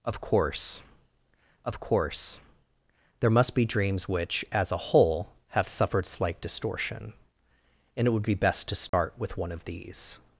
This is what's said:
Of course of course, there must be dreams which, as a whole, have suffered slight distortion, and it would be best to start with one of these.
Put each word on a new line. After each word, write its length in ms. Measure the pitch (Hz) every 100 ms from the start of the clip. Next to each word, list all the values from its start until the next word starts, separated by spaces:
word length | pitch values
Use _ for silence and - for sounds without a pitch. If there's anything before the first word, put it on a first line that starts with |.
Of 160 | - -
course 640 | - 107 76 - - - - _ _ _ _ _ _ _
of 160 | - -
course, 600 | - 107 78 - - - - _ _ _ _ _ _ _
there 80 | 117
must 260 | 113 127 -
be 80 |
dreams 460 | 113 110 98 95 -
which, 340 | 90 85 - -
as 200 | 107 95
a 200 | 98 -
whole, 380 | 160 87 80 92 _ _
have 200 | 104 90
suffered 360 | - 98 98 92
slight 360 | - 90 82
distortion, 720 | - - 107 - - 107 110 - _ _ _ _ _ _ _ -
and 100 | 120
it 40 |
would 140 | 110
be 100 | 104
best 340 | 101 98 - -
to 80 | -
start 380 | - 92 82 -
with 200 | 104 -
one 140 | 87
of 120 | 85
these. 560 | - 87 98 - - - _